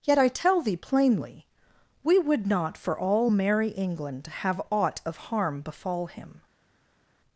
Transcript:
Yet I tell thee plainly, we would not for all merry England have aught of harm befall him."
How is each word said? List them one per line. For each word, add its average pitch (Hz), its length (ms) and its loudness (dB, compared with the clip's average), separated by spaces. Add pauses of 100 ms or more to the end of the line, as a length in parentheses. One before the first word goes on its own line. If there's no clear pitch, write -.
Yet 285 140 4
I 262 120 6
tell 359 340 2
thee 202 140 -2
plainly, 240 680 0 (580)
we 339 140 4
would 285 300 0
not 180 280 0
for - 240 -4
all 214 300 2
merry 208 440 2
England 156 560 -6
have 180 340 -4 (100)
aught 208 340 0
of 165 120 -6
harm 165 440 -4
befall 175 460 -6
him." 151 340 -18 (960)